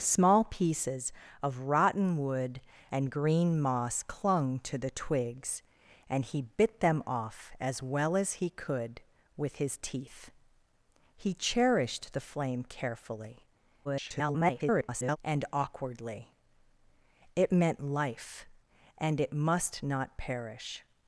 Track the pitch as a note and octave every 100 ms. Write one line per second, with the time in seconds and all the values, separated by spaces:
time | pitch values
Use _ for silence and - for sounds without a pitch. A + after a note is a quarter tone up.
0 | - - F3+ G#3 A3 - E3+ D#3 - C3
1 | - - - - C#3+ B2+ C3+ D3 F#3+ G3
2 | F#3 E3 C#3 C3 B2+ B2 - - - C3+
3 | C3+ D3 D3+ E3 E3+ D#3+ C#3 B2 A#2+ -
4 | - - G3+ F#3 C3+ B2+ - C3+ C3 -
5 | - D3 A#2+ B2 - - _ _ - -
6 | - C3+ B2+ D3+ A#2+ - A3 - F3 D#3
7 | - B2 A2 - - - B2+ B2 C3 C#3+
8 | D#3 F#3 G3 - F3 - - C3 A#2 A#2+
9 | - _ _ - D3 - C#3+ - - C3
10 | C3 - - - _ _ _ _ _ _
11 | _ - G3+ F3+ - A#3+ B3+ A3+ B2 -
12 | - C#3 - D3 C3+ B2 B2 - B2+ A2+
13 | - A2 G#2+ A#2 _ _ _ _ C#3+ C#3
14 | - - D3 C#3+ E3+ E3 D3 G3+ - A#2+
15 | B2 D3+ D#3 D3 - C#3+ C#3 - C3 A#2+
16 | A#2 G#2 - _ _ _ _ _ _ _
17 | _ _ - - F#3 F3+ E3 - C#3 C#3+
18 | D3 A2+ - - - - _ _ - -
19 | D#3 D3+ C#3 D3+ D#3 E3+ - - C#3+ C3+
20 | C3 - - B2 A#2 G#2+ - - _ _